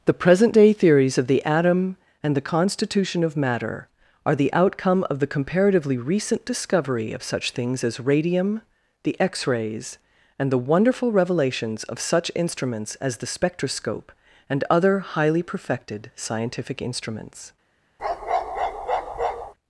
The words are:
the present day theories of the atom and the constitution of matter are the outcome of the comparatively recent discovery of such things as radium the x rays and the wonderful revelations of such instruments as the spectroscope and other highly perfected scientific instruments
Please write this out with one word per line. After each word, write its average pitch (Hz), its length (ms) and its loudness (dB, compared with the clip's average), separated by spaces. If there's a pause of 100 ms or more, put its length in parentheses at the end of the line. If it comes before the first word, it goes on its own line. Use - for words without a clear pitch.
the 160 100 4
present 185 400 4
day 214 180 8
theories 143 460 4
of 131 100 0
the 131 160 2
atom 175 540 0 (260)
and 147 140 0
the 139 100 -4
constitution 180 800 0
of 151 100 -4
matter 120 540 -2 (360)
are 147 100 4
the 135 180 2
outcome 185 560 2
of 143 100 -4
the 139 80 0
comparatively 151 720 0
recent 175 480 -2
discovery 135 640 -2
of - 100 -8
such - 300 -4
things 123 320 -2
as 120 160 -2
radium 175 640 2 (420)
the - 160 -2
x - 260 -2
rays 113 520 -4 (420)
and 135 120 0
the 127 140 2
wonderful 226 460 4
revelations 151 720 0
of - 160 -10
such - 340 -2
instruments 123 680 -4
as 127 160 -4
the 120 100 -8
spectroscope - 840 -4 (360)
and 139 220 0
other 196 280 4
highly 160 440 0
perfected - 720 -8
scientific - 680 -6
instruments - 680 -10 (2250)